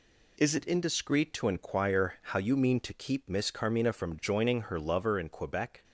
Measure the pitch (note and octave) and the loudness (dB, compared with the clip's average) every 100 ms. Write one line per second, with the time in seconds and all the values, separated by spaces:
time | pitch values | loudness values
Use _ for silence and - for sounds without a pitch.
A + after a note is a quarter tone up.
0 | _ _ _ - D3 D3+ - F3 E3+ - | _ _ _ 2 2 2 0 0 0 -4
1 | - C#3+ D#3 - A2+ F2+ - G2 G2 F#2+ | 0 0 0 -2 -2 -2 -2 0 2 2
2 | F#2 - - G2 G2+ C#3 B2+ B2 - - | 0 -4 -4 -2 2 2 4 2 -2 -12
3 | - C3+ - F#2+ - - A2 A2+ A#2 - | -6 -6 -2 -2 -2 -2 0 2 2 0
4 | F2 D#2+ - G#2 A#2+ B2 G#2+ E2+ D2+ F2 | -6 -4 0 2 2 0 -2 -4 0 0
5 | A2 G2+ D#2+ - D2+ F2 A#2 - _ | 2 0 -4 -8 -6 -4 -6 -12 _